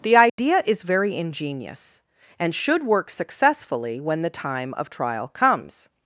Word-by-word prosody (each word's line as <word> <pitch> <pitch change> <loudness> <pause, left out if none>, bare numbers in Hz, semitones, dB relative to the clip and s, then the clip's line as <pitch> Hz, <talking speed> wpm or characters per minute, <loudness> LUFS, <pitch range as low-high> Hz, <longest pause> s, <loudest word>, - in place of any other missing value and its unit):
The 230 +2 +6
idea 245 +10 +6
is 220 -2 +1
very 190 +2 +1
ingenious, 145 -7 -6 0.4
and 170 -1 -1
should 310 - +2
work 210 -6 +1
successfully 175 - 0
when 155 +2 -3
the 170 - -2
time 130 -1 -5
of 150 +1 -6
trial 115 -2 -4
comes. 260 0 +1
175 Hz, 150 wpm, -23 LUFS, 140-235 Hz, 0.4 s, The